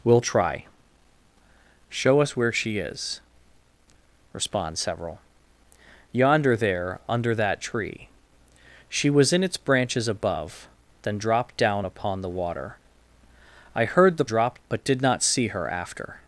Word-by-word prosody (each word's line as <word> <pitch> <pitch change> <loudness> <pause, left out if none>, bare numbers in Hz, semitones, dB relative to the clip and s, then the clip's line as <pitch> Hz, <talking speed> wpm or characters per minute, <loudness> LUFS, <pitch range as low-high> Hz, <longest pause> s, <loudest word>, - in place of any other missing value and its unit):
"We'll 120 0 +7
try; - - 0 1.3
show 135 +3 +4
us 145 - -1
where 120 -2 +1
she 110 -2 -1
is," 90 - -6 1.1
respond 80 0 -3
several. 85 -1 -5 0.9
"Yonder 135 +1 +5
there 90 -5 -2
under 115 0 0
that 105 -3 0
tree. - - -7 0.8
She 145 - +2
was 145 -2 +6
in 175 +1 +4
its 190 -1 -1
branches 125 -3 +1
above, 105 - -4 0.4
then 105 0 -3
dropped 115 +4 -1
down 100 -2 +1
upon 95 +1 -6
the 95 - -7
water. 90 -1 -7 1.0
I 115 - +2
heard 180 +2 +6
the 145 - +1
dropped, 115 0 -1
but - - -5
did 135 -2 +1
not 130 -2 +2
see 125 -4 +4
her 95 -2 -5
after. 90 -1 -8
115 Hz, 135 wpm, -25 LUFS, 100-130 Hz, 1.3 s, We'll